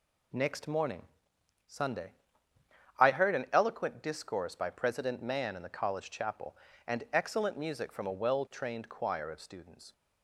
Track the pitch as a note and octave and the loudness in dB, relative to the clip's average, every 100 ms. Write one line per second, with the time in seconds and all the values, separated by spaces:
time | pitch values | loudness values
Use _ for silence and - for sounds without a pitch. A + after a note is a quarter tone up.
0 | _ _ _ B2 C#3 - - D#3 D3+ F2+ | _ _ _ 0 0 -2 -4 -2 -2 -4
1 | - _ _ _ _ _ _ - C#3 G#2 | -12 _ _ _ _ _ _ -4 -2 -2
2 | F2 _ _ _ _ _ _ - - - | -8 _ _ _ _ _ _ -20 -20 8
3 | C3+ C3+ F#3+ D#3 B2+ D#3 A3 - A#2+ A#2+ | 8 8 4 4 4 6 6 0 -4 -2
4 | D#3 D3+ - G#2 E2+ - F2+ - B2 B2 | -6 -6 -2 -2 -2 -4 -6 0 0 2
5 | B2+ B2 A#2 C3+ A#2 F#2+ F2 - G#2+ F#2+ | -2 -2 -2 -2 -2 -4 -10 -2 -2 -2
6 | - - A2 - - - - - - A#2 | -6 -4 -4 -4 -12 -12 -20 -14 -4 -4
7 | C#3 D#3 - A3+ G#3 B2+ D#3 C3+ A2+ - | 2 0 2 0 0 -2 -4 -4 -6 -4
8 | G2 F#2+ A#2 C3+ C#3 - B2 A#2 A2 - | -4 0 0 2 -2 -4 -6 -4 -8 -4
9 | A2 E2+ D#2 D#2 - F#2+ E2+ - - _ | -2 -2 -4 -8 -12 -14 -16 -20 -20 _
10 | _ _ | _ _